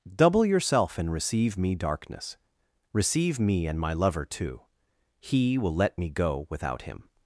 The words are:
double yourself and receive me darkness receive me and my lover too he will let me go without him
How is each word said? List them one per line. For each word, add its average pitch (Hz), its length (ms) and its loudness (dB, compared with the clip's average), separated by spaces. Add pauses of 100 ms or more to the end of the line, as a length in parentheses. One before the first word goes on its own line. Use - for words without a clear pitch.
(140)
double 175 300 6
yourself 165 520 2
and 82 140 -2
receive 107 460 0
me 92 180 0
darkness - 640 -6 (560)
receive 151 460 0
me 98 280 2
and 80 120 -2
my 80 140 -2
lover 82 320 0
too - 360 -8 (600)
he 127 360 0
will 95 160 0
let 92 240 0
me 87 120 -4
go 76 400 -2
without 71 320 -6
him - 260 -14 (180)